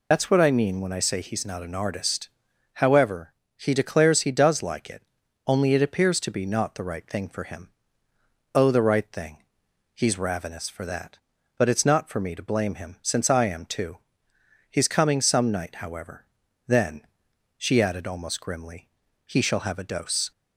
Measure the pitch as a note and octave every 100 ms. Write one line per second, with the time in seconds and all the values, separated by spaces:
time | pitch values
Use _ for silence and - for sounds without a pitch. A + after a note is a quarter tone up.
0 | _ D#3+ - F#3+ D#3 B2 G#2+ F#2+ F#2+ F#2
1 | - F#2+ - G#2+ G2+ F2+ F2 F#2 F#2+ -
2 | - - - _ _ _ _ - C3 C#3+
3 | A#2+ F2+ E2 _ _ _ - C3+ - D#3+
4 | D#3 D#3 C#3+ B2+ C#3+ D3 F2 D2+ - -
5 | _ _ _ _ - C3+ C#3 C3+ C#3 -
6 | F#3 F3 - G#2+ F#2+ A2 F#2+ - F2+ E2
7 | _ G#2+ F#2+ - F2 E2+ F2+ _ _ _
8 | _ _ _ _ _ C#3 C3+ B2+ A2 G#2+
9 | - - D#2+ D#2 _ _ _ _ _ -
10 | A#2+ F#2+ F#2 F2 E2+ E2 - - F2+ F2
11 | E2+ _ _ _ _ _ A#2+ A#2 D3 D#3
12 | - A2 F#2 E2+ F2 G#2+ G#2+ E2+ D#2+ -
13 | - A#2+ A2+ C3 A2+ D#2+ D2+ - F2 -
14 | _ _ _ _ _ _ _ D3 C3 -
15 | D#3 C#3 - C3 A#2+ G2+ E2+ - F2 E2
16 | D#2+ - _ _ _ _ - A#2+ F2+ D2+
17 | _ _ _ _ _ _ - B2+ G2 F2+
18 | F#2+ F2+ E2+ - - E2+ E2 E2+ _ _
19 | _ _ _ C#3 - G2+ G2+ F#2+ F#2 F2+
20 | - - - _ _